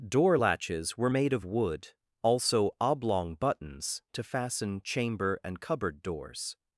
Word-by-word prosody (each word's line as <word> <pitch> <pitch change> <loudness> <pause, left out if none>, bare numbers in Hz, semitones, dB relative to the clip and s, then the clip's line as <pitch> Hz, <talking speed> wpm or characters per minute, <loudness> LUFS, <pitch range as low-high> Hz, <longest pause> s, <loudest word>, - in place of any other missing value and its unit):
Door 145 - +5
latches 85 -7 +1
were 125 +2 +2
made 135 +2 +3
of 120 -8 0
wood, 95 -5 -2 0.3
also 115 -3 +4
oblong 100 - +1
buttons 75 -2 -2
to - - -5
fasten 120 -6 -3
chamber 100 -3 -1
and 90 -2 -8
cupboard 75 - -3
doors. - - -6
110 Hz, 135 wpm, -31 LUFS, 90-125 Hz, 0.3 s, Door